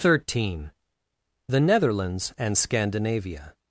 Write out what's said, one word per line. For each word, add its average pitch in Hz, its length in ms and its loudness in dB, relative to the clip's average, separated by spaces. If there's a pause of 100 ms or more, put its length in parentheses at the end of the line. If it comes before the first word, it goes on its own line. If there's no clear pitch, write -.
Thirteen, 107 680 0 (760)
THE 131 120 2
NETHERLANDS 110 760 2
AND 107 220 -2
SCANDINAVIA. 104 960 -2 (180)